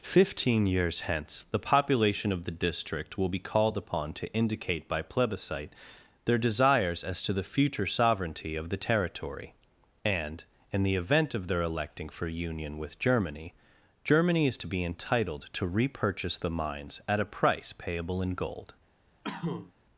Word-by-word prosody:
Fifteen 125 - +4
years 90 -3 +2
hence - - -3
the - - +1
population 120 -8 +4
of 90 -3 -3
the 85 -1 -7
district 85 -1 -3
will 95 -1 +1
be 95 +1 -2
called 110 +3 +2
upon 80 -5 -4
to - - -7
indicate 110 -7 -1
by 80 - 0
plebiscite 115 +1 -2 0.5
their 120 0 +4
desires 115 -7 +4
as 95 -2 -3
to 105 - 0
the 95 0 -1
future 130 +1 +1
sovereignty 90 -7 +1
of 80 +1 -5
the 100 - -2
territory; 105 -3 -2 0.5
and, 85 -6 -1 0.3
in 100 -1 +1
the 95 0 +2
event 145 - +3
of 95 -6 -4
their 90 -3 +1
electing 75 -2 -4
for 85 +4 -6
union 80 -2 -6
with 75 0 -9
Germany, 90 - +1 0.5
Germany 160 0 +5
is 125 - 0
to - - -6
be 90 -3 -2
entitled 85 0 -1
to 95 - -2
repurchase 100 -4 0
the 90 - -3
mines 75 -3 -5
at - - +3
a - - +2
price - - +1
payable 85 +2 -4
in 90 -1 -2
gold. - - -7
95 Hz, 155 wpm, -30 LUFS, 85-115 Hz, 0.5 s, Germany